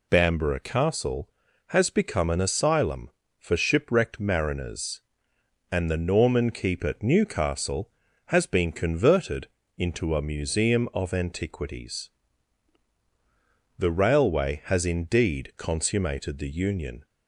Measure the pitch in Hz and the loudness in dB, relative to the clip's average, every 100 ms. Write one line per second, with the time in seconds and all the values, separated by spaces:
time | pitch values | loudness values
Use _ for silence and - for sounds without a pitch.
0 | _ 87 85 82 76 67 - 120 156 - | _ 4 4 2 0 -2 -2 0 0 -2
1 | 71 65 - _ _ _ _ 180 185 - | -4 -6 -10 _ _ _ _ 0 2 0
2 | 196 - 85 85 95 - 147 160 95 65 | 0 0 0 2 0 0 2 2 0 -4
3 | 58 _ _ _ - - - 147 - 113 | -12 _ _ _ -2 0 0 -4 0 0
4 | 113 - 101 87 76 69 62 53 - - | 0 -4 -2 0 0 -4 -8 -10 -12 -12
5 | _ _ _ _ _ _ _ 90 82 80 | _ _ _ _ _ _ _ -2 0 0
6 | 85 98 123 123 120 - 98 90 78 65 | 2 4 4 4 0 -2 -4 -2 -4 -2
7 | 107 185 214 - 76 71 - 69 - _ | 2 2 2 -2 -2 -2 -6 -6 -8 _
8 | _ _ - 175 170 95 85 - 82 82 | _ _ -2 -2 2 0 0 -2 -4 2
9 | 120 185 - 69 - _ _ - 87 - | 4 4 0 -8 -8 _ _ -4 -4 -2
10 | 82 78 76 73 71 101 113 120 120 98 | -2 -2 -2 -4 -2 0 2 2 0 -4
11 | 92 92 87 - 85 - 69 62 60 - | -2 -2 -2 -6 -10 -8 -8 -8 -12 -14
12 | - _ _ _ _ _ _ _ _ _ | -14 _ _ _ _ _ _ _ _ _
13 | _ _ _ _ _ _ _ - 90 85 | _ _ _ _ _ _ _ -2 -2 2
14 | 101 147 123 78 69 73 - 92 87 85 | 4 4 4 2 -2 -4 0 0 2 -2
15 | 82 117 110 69 - - - 80 - 104 | 2 2 2 -2 -8 -10 -4 -2 0 0
16 | 87 69 - 69 71 78 95 98 69 58 | -2 -4 -6 -6 -6 -2 -2 -2 -6 -10
17 | _ _ | _ _